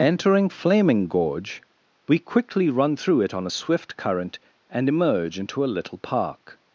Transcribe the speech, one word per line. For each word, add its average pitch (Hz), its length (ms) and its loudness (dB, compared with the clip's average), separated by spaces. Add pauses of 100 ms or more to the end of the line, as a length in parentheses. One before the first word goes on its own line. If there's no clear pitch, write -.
Entering 190 480 2
Flaming 165 580 4
Gorge, 82 540 -2 (460)
we 151 100 4
quickly 190 540 0
run 135 260 0
through 151 240 2
it 98 140 0
on 92 120 -6
a 90 40 -6
swift - 500 -4
current 90 400 -4 (300)
and 127 220 -2
emerge 104 480 0
into 101 260 -6
a 127 100 -4
little 90 220 -8
park. - 640 -6 (160)